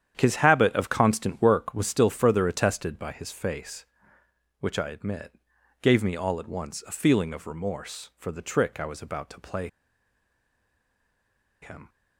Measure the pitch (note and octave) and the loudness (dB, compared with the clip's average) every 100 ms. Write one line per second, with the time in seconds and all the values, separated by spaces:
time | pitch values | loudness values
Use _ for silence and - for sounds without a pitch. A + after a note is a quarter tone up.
0 | _ - C3 - D3+ D3+ G#2 - F#2 - | _ 2 2 4 4 6 4 2 -4 4
1 | A2 G#2+ G2 - A#2 G2 - G#2+ G2 - | 4 4 -4 2 4 4 0 -6 -2 2
2 | A2+ - A#2+ G#2 F2+ - G2+ - F2 D2 | 2 4 2 4 0 0 -2 0 -8 -8
3 | D2+ - E2+ - G2 D2+ - - _ _ | -12 -10 -14 -6 -6 -6 -12 -18 _ _
4 | _ _ _ _ _ _ F#2+ - D2 D2+ | _ _ _ _ _ _ -6 -4 -6 -8
5 | G2+ F#2 D#2 _ _ _ _ _ B2+ A#2+ | -8 -8 -12 _ _ _ _ _ 4 4
6 | G2+ E2+ F#2+ E2+ E2 F2+ D2+ - - - | 2 -2 -4 -4 -6 -8 -8 -12 -14 0
7 | D#3+ A#2+ E2 D2+ - D#2+ G2 D2+ - - | 4 4 0 -8 -12 -8 -6 -6 -10 -16
8 | - _ F#2 E2 - - F#2 - D#2 D2+ | -18 _ -10 -10 -4 -2 -2 -4 -10 -10
9 | D2 D2+ D2 - - F#2+ E2+ _ _ _ | -10 -10 -12 -18 -10 -8 -8 _ _ _
10 | _ _ _ _ _ _ _ _ _ _ | _ _ _ _ _ _ _ _ _ _
11 | _ _ _ _ _ _ - - - _ | _ _ _ _ _ _ -20 -20 -20 _
12 | _ | _